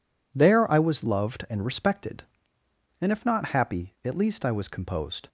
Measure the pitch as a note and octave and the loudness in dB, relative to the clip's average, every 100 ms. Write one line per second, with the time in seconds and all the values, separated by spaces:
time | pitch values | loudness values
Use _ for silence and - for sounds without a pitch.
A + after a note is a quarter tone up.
0 | _ _ _ C3+ D#3+ A3+ A3+ D#3 D#3+ D3+ | _ _ _ 4 6 6 4 4 2 0
1 | A#2+ G2+ G#2+ - - G#2+ G#2+ - G3+ G3 | 0 0 -2 -6 -6 -4 -4 0 -2 -2
2 | - - - _ _ _ _ _ _ _ | -8 -12 -18 _ _ _ _ _ _ _
3 | G3+ G#3+ A#3+ A3+ C#3+ C3+ A#2+ F2+ F2+ _ | -2 -2 -2 -2 0 0 0 -4 -8 _
4 | B2 D3 G#3+ G3+ B2+ G#2+ F#2+ - F2+ F2 | -8 -2 -2 -2 -2 -2 -4 -8 -4 -4
5 | D2 - - | -4 -10 -12